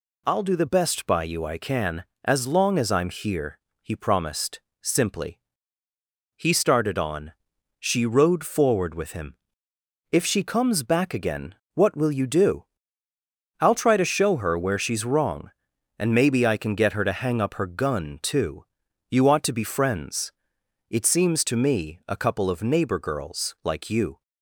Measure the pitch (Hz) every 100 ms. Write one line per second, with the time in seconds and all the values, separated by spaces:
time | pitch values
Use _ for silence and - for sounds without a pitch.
0 | _ _ 131 196 190 175 165 185 170 -
1 | - 87 82 82 78 82 - 131 95 82
2 | - _ - 135 127 175 196 185 110 95
3 | 87 - 107 90 73 - _ _ - 110
4 | - 95 80 - - - _ _ - -
5 | 110 - 76 - _ _ _ _ _ _
6 | _ _ _ _ 160 170 - 123 104 90
7 | 78 76 76 _ _ _ _ _ - 123
8 | 117 120 160 175 - - 135 107 87 82
9 | 76 85 73 - _ _ _ _ _ _
10 | _ 233 - 208 180 220 254 190 123 165
11 | 185 104 87 71 69 - _ - 202 -
12 | 156 139 131 156 190 73 _ _ _ _
13 | _ _ _ _ _ _ 170 226 240 208
14 | 170 - 202 160 95 85 90 98 - 113
15 | 120 147 131 73 - _ _ _ _ -
16 | 110 117 143 131 117 107 107 101 107 107
17 | 95 98 127 120 101 - 95 87 139 113
18 | 76 73 - 147 90 67 _ _ _ _
19 | _ 123 135 147 - 117 107 - 135 95
20 | 69 - - _ _ _ _ _ _ 113
21 | - 170 180 160 - 117 139 117 78 80
22 | - 98 - 110 95 87 110 160 147 90
23 | - 73 73 - - - 82 78 - 110
24 | 90 69 _ _